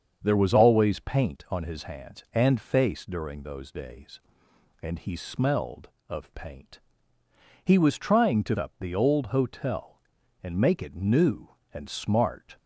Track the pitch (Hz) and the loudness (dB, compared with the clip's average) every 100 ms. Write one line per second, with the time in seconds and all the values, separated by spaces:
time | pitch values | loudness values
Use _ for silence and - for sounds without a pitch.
0 | _ _ 104 104 98 110 120 110 107 95 | _ _ 2 4 4 6 6 6 2 0
1 | - 135 113 67 - 90 82 78 - 71 | -2 -2 -2 -4 -8 -8 -6 -10 -10 -12
2 | - - _ 113 131 127 - 131 123 95 | -14 -20 _ 0 2 0 0 0 0 -4
3 | - 87 76 73 71 71 67 82 64 67 | -8 -6 -6 -8 -10 -12 -10 -12 -12 -16
4 | - - _ _ _ _ _ _ 82 85 | -20 -20 _ _ _ _ _ _ -8 -6
5 | - 87 - - 131 139 62 - - _ | -6 -8 -10 -2 0 0 -4 -12 -20 _
6 | _ 78 - - 82 67 - - _ _ | _ -10 -10 -14 -14 -14 -20 -20 _ _
7 | _ _ _ _ _ _ - 190 151 - | _ _ _ _ _ _ 2 4 4 0
8 | - 214 226 113 - 104 71 _ 90 90 | 2 2 4 2 0 -2 -4 _ -6 0
9 | 131 147 123 135 127 - 135 98 - _ | 2 0 -2 -2 -2 -4 -6 -6 -8 _
10 | _ _ _ _ 90 87 131 185 73 80 | _ _ _ _ -6 0 2 0 -6 -4
11 | 98 127 170 - 76 _ _ - 73 - | 2 4 2 0 -12 _ _ -14 -12 -8
12 | - 107 104 62 _ - | 0 2 0 -4 _ -20